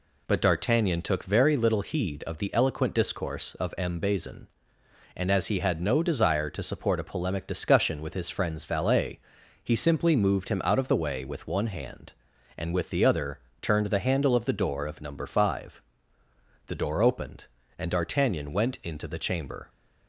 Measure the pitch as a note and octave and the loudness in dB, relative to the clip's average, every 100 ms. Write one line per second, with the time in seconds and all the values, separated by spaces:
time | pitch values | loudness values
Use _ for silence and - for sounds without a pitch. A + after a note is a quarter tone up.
0 | _ _ - G2 G2 E2+ - A#2 G#2 E2+ | _ _ -2 2 4 2 2 2 4 0
1 | - F#2+ - G#2 D3 C#3+ A2+ G#2+ - D#3 | 0 -2 2 4 4 4 2 2 0 -2
2 | F#2+ D2 - F#2 G2 A2 C3+ C3 G#2 - | -2 -4 -8 -4 -2 2 0 0 0 2
3 | G#2+ - D2 C#2+ - - F2+ - F2+ F2 | 0 -2 -6 -6 -8 -4 -4 -2 -4 -2
4 | G2 G2+ - G1+ - _ _ _ _ _ | 0 -2 -4 -10 -16 _ _ _ _ _
5 | - - F2+ G2 - G2 F#2 D#2+ F#2 C3+ | -20 -4 2 2 2 0 0 0 2 2
6 | E3+ C3 F#2 D2+ D2+ - - G#2 G#2+ E2+ | 2 2 2 2 -2 -4 -4 -2 0 -2
7 | - F#2 F2+ G2 - F#2 - C3+ - D#2 | -2 -4 -2 -2 -2 -2 4 4 4 -4
8 | D#2 F#2+ E2 - F2 D#2+ - D#2+ F2 A#2 | -6 -4 -4 -2 -2 -2 -4 -2 2 2
9 | C#2 - _ - - _ - A2+ E3+ D#3+ | 0 -8 _ -20 -20 _ 0 4 4 4
10 | E3+ D3 G2 G2 - G2 E2+ A2 C3 A#2 | 2 4 4 2 0 -2 0 0 2 0
11 | D2+ C2 C2+ C#2+ - F2+ A2+ F2 B1 - | 0 -4 -6 -8 -4 -2 -2 -4 -8 -12
12 | - _ _ _ _ - E2 F2 - F2+ | -18 _ _ _ _ -8 -2 -2 0 2
13 | A#2+ F2 C#2+ C#2+ _ _ - G#2+ G#2 G2+ | 4 2 -2 -8 _ _ 0 2 2 0
14 | A#2 C3+ C#3 B2 A#2+ G#2 F2 C#2 D2+ D2+ | 2 2 2 2 0 0 0 0 -4 -6
15 | D2+ C#2 - G#2 G#2 B1 G1+ - _ _ | -10 -8 -2 2 2 0 -8 -18 _ _
16 | _ _ _ _ _ _ - D2 D2 D#2+ | _ _ _ _ _ _ -10 -2 0 4
17 | A#2+ - C2 - - _ _ - E2+ F2+ | 2 2 -10 -10 -20 _ _ -8 0 0
18 | E2+ - C3+ E2 D2 E2 B2 - F2 D#2 | 0 2 2 0 -2 0 0 -2 -8 -8
19 | D2+ E2+ - F2 C2+ A#1 - _ _ _ | -6 -6 -4 -4 -4 -10 -14 _ _ _